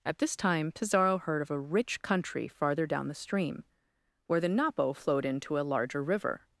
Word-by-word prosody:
At - - -3
this 300 +2 +1
time 165 -5 +1
Pizarro 190 -2 +3
heard 155 -4 -1
of 145 - -10
a 145 - -1
rich 190 - 0
country 190 -4 -1
farther 150 +2 0
down - - -2
the 145 - -6
stream, 190 +1 -3 0.6
where 170 0 +3
the 175 +1 +1
Napo 245 - +2
flowed 140 0 0
into 135 +2 -2
a 145 0 -2
larger 135 +1 0
river. 195 +7 -1
160 Hz, 190 wpm, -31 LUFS, 145-190 Hz, 0.6 s, Pizarro